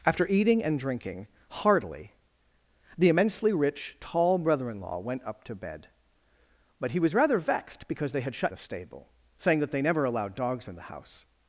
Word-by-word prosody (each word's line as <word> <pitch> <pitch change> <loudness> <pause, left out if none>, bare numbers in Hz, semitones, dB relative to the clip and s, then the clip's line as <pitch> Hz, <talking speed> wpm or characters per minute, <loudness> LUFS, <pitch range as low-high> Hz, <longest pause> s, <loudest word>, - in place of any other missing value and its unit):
After 180 - +3
eating 215 +4 +4
and 155 -2 0
drinking 115 -8 -6 0.2
heartily, 205 -4 +1 0.8
the 180 +2 +7
immensely 200 +5 +3
rich, 145 -5 -1
tall 175 +2 +2
brother 155 -7 +1
in 105 -3 -10
law 90 -1 -7
went 125 +6 -6
up 110 0 -10
to 115 - -10
bed; 95 - -12 0.9
but - - -3
he 180 - 0
was 165 +1 +2
rather 265 0 +5
vexed, 165 - -4
because 150 -4 -4
they 140 -2 -2
had 135 0 -6
shut - - -2
the - - -14
stable, - - -12 0.3
saying 160 -3 +3
that 150 - -2
they 140 - -1
never 155 -1 +2
allowed 105 -6 -2
dogs 125 -1 -4
in 95 - -12
the 85 - -17
house. - - -16
150 Hz, 190 wpm, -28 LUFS, 125-180 Hz, 0.9 s, the